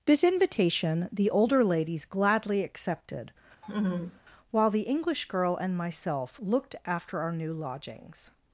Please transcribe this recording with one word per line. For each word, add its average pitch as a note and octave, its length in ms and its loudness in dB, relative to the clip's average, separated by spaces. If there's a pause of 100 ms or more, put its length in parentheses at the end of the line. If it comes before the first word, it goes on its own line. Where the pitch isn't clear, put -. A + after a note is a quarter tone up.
This - 160 6
invitation F#3 880 2
the G3 180 2
older A#3+ 340 4
ladies E3 420 0
gladly G3+ 580 0
accepted, - 680 -8 (1200)
while A3 200 2
the G#3+ 100 2
English D#4 460 -2
girl F3+ 280 0
and F#3 220 -2
myself E3 640 -6
looked A#3 360 -2 (100)
after F3 340 -4
our E3 120 -2
new D#3+ 220 -4
lodgings. C#3+ 760 -10 (240)